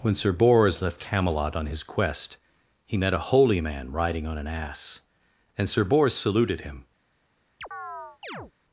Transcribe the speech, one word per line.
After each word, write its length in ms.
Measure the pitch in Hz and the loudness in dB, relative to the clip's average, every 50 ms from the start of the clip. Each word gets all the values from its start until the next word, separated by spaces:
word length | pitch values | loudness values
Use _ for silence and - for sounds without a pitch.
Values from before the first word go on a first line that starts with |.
When 140 | - 110 98 | 2 0 0
Sir 160 | - - 104 | 2 2 0
Bors 500 | 90 85 113 120 120 113 107 98 87 - | 4 6 6 8 8 8 6 6 4 0
left 180 | 92 87 - - | -4 -4 -4 -6
Camelot 560 | - - 107 98 92 90 80 76 76 76 - | -8 -2 0 0 2 2 0 0 -2 -2 -4
on 120 | 82 78 | -4 -6
his 160 | 76 80 78 - | -4 -6 -8 -8
quest 540 | - - - 101 78 - - - - - _ _ _ _ _ _ _ _ _ _ | -6 -2 0 0 0 -2 -6 -10 -12 -14 _ _ _ _ _ _ _ _ _ _
he 100 | _ - | _ -2
met 160 | 98 95 95 92 | 0 0 0 0
a 160 | 82 - - | -2 0 2
holy 320 | - 131 139 120 104 87 | 6 6 6 6 4 0
man 300 | 80 78 73 67 65 64 | 0 -4 -6 -8 -10 -6
riding 340 | 67 80 85 85 85 82 78 | -4 -2 -2 -2 -2 -4 -4
on 140 | 80 80 76 | -6 -6 -6
an 80 | 73 | -6
ass, 540 | 78 80 80 78 73 76 - - - - - _ _ _ _ _ _ _ _ _ _ _ | -6 -6 -6 -8 -8 -10 -12 -12 -12 -12 -14 _ _ _ _ _ _ _ _ _ _ _
and 140 | - 101 95 | -4 -2 0
Sir 140 | - 120 104 | 2 0 2
Bors 320 | 90 131 156 151 123 - | 4 4 4 4 2 0
saluted 460 | - - 107 95 113 117 101 87 76 | 0 -2 0 2 2 0 0 -2 -6
him. 240 | - 76 71 65 - _ _ _ _ _ _ _ _ _ _ _ _ _ _ _ 392 381 392 381 370 370 311 311 320 311 - _ - - 320 - - - _ _ _ _ | -8 -12 -14 -14 -18 _ _ _ _ _ _ _ _ _ _ _ _ _ _ _ -16 -14 -12 -12 -10 -10 -10 -12 -14 -16 -18 _ -16 -14 -12 -14 -14 -16 _ _ _ _